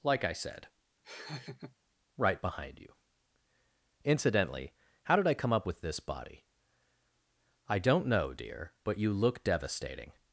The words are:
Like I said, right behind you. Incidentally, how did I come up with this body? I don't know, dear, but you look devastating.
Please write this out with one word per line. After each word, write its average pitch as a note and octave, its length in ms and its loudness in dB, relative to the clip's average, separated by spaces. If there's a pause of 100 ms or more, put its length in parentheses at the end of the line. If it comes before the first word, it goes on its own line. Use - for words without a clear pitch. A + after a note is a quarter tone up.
Like C#3 200 2
I F2 100 0
said, - 340 -8 (1500)
right F#2+ 240 2
behind - 380 -6
you. - 140 -20 (1080)
Incidentally, G2 720 2 (300)
how D#3+ 120 4
did F#3 140 4
I D3+ 60 4
come A#2+ 180 0
up G#2+ 160 2
with F2+ 160 -4
this D#2+ 180 -4
body? - 440 -10 (1200)
I G#2 120 2
don't C3 260 4
know, E2+ 280 2
dear, A#1 400 -12 (100)
but G#2 140 -2
you G#2+ 160 2
look A2+ 300 2
devastating. C2+ 680 -4 (180)